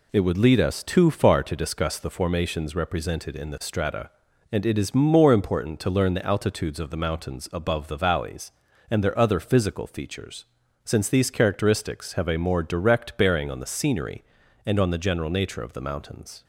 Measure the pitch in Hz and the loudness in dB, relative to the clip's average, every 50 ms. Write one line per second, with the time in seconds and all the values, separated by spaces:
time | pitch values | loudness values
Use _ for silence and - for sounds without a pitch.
0 | _ _ - 107 92 90 87 95 110 127 131 104 82 67 - - - - - 185 | _ _ 0 2 2 2 2 4 6 6 6 6 4 0 -2 -6 -10 2 4 6
1 | 175 165 - - - 110 82 69 67 - 87 78 80 - - - 92 73 - - | 6 6 4 4 4 6 6 4 2 -4 -4 -4 -4 -6 -2 -4 -4 -4 -4 -6
2 | - 82 - - 92 85 87 87 87 85 - 85 80 76 78 87 80 - - 85 | -8 -10 -4 -2 -2 0 0 0 -2 -2 -4 -6 -6 -4 -4 -4 -4 -4 -4 -6
3 | 76 90 85 76 - 80 71 71 73 76 71 69 - - - 90 78 73 53 52 | -4 -4 -6 -4 -6 -8 -10 -8 -10 -10 -10 -10 -12 -8 -4 -4 -4 -4 -4 -8
4 | - - _ _ _ _ _ _ _ _ - 104 98 117 110 107 101 - - 127 | -12 -14 _ _ _ _ _ _ _ _ -4 -2 0 0 0 0 0 0 2 2
5 | 143 156 156 160 156 147 123 104 92 - 98 76 62 76 78 - - 98 92 98 | 4 6 6 8 8 8 6 4 2 0 -4 -4 -4 -6 -10 -4 -4 0 2 2
6 | 95 92 90 92 - - 101 101 - 101 - - 87 80 71 - 82 71 - 80 | 2 2 0 -2 0 -2 -2 0 0 -4 -4 -2 -6 -6 -4 -6 -8 -8 -6 -4
7 | 82 80 80 78 - - 65 62 - - - 87 80 - 80 78 76 - 76 73 | -4 -4 -4 -6 -8 -10 -12 -12 -12 -10 -10 -8 -4 -4 -4 -4 -4 -8 -6 -2
8 | 92 90 87 73 58 - - - - - _ _ _ _ _ _ _ _ 113 104 | 0 0 0 0 -2 -8 -12 -16 -18 -18 _ _ _ _ _ _ _ _ -2 0
9 | 98 101 - 120 117 107 101 85 - - 127 127 107 95 - - 53 - - - | 0 0 2 2 2 2 2 -2 0 2 2 4 4 2 -4 -6 -10 -10 -10 -12
10 | 69 - - - - - - - - _ _ _ _ _ _ _ _ - - 110 | -10 -10 -12 -16 -14 -16 -18 -20 -20 _ _ _ _ _ _ _ _ 0 0 0
11 | 101 - - 131 127 - - - 123 104 92 - 107 104 107 - - - - _ | 2 2 2 0 0 0 2 2 2 2 2 2 2 2 2 2 -2 -8 -10 _
12 | - - - - 87 82 82 82 85 90 90 87 80 - 87 85 92 113 117 120 | -12 -8 -6 -4 -2 -2 -2 0 0 0 0 0 -2 -2 -4 0 2 2 2 2
13 | - - - - 104 92 87 78 71 71 67 64 64 - - - - 151 127 85 | 0 -12 -2 2 2 2 2 0 -2 -4 -8 -8 -10 -10 -8 -4 -2 -2 -2 -2
14 | 65 52 50 - _ _ _ _ _ _ _ _ _ 113 101 101 95 90 87 82 | -4 -8 -10 -14 _ _ _ _ _ _ _ _ _ -2 0 2 2 2 0 0
15 | 85 101 87 85 80 78 87 95 98 - - - 58 58 - 62 64 69 73 73 | 0 -2 -2 0 -2 -2 0 -2 -2 -2 -4 -10 -10 -10 -10 -10 -8 -8 -8 -8
16 | - - - 62 - - - - _ | -10 -14 -18 -18 -16 -18 -20 -20 _